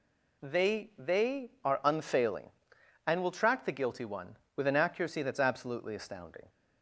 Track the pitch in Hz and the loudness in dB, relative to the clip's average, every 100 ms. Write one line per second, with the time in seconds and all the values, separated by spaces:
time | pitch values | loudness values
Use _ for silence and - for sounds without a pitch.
0 | _ _ _ _ 143 170 196 220 - - | _ _ _ _ -2 2 4 2 -6 -8
1 | 131 185 233 277 240 _ 135 135 143 156 | 0 2 2 -2 -8 _ 0 4 4 2
2 | - 143 117 85 - _ _ _ _ _ | 2 2 2 0 -10 _ _ _ _ _
3 | - 170 180 170 214 - - 139 127 - | -2 0 0 2 2 2 -4 -2 -4 -4
4 | 113 101 90 - _ - 139 143 170 - | -8 -8 -10 -18 _ -2 2 2 2 0
5 | 165 165 135 120 131 127 127 120 - 104 | -4 -2 -4 2 0 0 -6 -6 -6 -10
6 | - 95 85 - - _ _ _ | -10 -12 -14 -18 -20 _ _ _